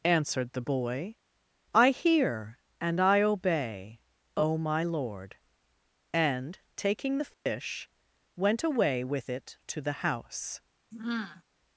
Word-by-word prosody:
Answered 150 -7 +2
the 130 - -3
boy, 130 - -3 0.6
"I 245 +3 +10
hear 250 - +2 0.2
and 170 +1 0
I 195 +2 +7
obey, 140 - 0 0.4
O 155 +1 +3
my 160 0 0
lord" 120 - -4 0.8
and, 155 0 +1 0.2
taking 270 +7 0
the 295 - -1
fish, - - -5 0.5
went 205 - +2
away 225 - +2
with 130 -1 -4
it 125 +1 -7
to 155 - -4
the 145 +1 -2
house. 120 -4 -4
155 Hz, 110 wpm, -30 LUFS, 125-200 Hz, 0.8 s, I